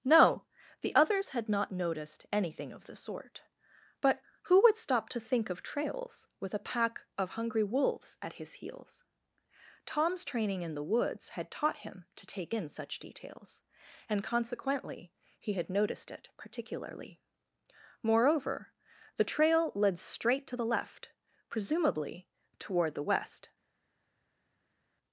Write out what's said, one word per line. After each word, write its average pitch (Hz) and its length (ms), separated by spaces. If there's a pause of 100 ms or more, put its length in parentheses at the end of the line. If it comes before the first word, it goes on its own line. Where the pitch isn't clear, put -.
No, 254 400 (380)
the - 140
others 392 340
had 233 180
not 208 240
noticed 170 600
anything 180 400
of - 140
the - 100
sort. - 460 (600)
But 269 200 (220)
who 370 180
would 440 160
stop 233 320
to 240 100
think 220 300
of 180 120
trails - 640 (120)
with 190 140
a 208 120
pack 233 360 (160)
of 185 140
hungry 220 320
wolves 220 580
at 160 120
his 156 200
heels? - 500 (840)
Tom's 339 400
training 202 380
in 165 120
the 147 80
woods 190 460
had - 220
taught - 260
him - 280 (100)
to - 100
take 190 300
in 190 160
such - 300
details, - 640 (460)
and 202 140
consequently 233 880 (280)
he 208 140
had 185 160
noticed - 420
it - 260
particularly. - 840 (840)
Moreover, 226 680 (460)
the - 80
trail 320 500
led 196 240
straight - 480
to 240 100
the 233 100
left, - 440 (400)
presumably 196 800 (320)
toward 170 340
the 143 100
west. - 460 (1600)